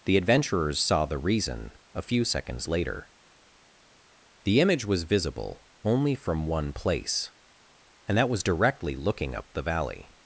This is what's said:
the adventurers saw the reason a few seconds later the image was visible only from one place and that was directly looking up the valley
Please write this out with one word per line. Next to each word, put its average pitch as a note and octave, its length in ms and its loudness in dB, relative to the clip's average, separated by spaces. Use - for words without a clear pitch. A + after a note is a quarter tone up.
the F#2+ 120 4
adventurers F2+ 600 2
saw D#2 260 2
the C#2+ 140 -4
reason C2 520 -2
a - 80 -6
few A#2+ 240 0
seconds - 420 -4
later D#2+ 440 -2
the G2+ 140 4
image E3+ 240 2
was G2 200 0
visible D2+ 600 -2
only C3+ 320 2
from D#2+ 320 -2
one D#2 260 -2
place - 580 -2
and G2+ 100 2
that B2 120 4
was A2 120 0
directly F2 540 2
looking C#2 400 -4
up - 180 -12
the - 80 -4
valley C#2+ 540 -4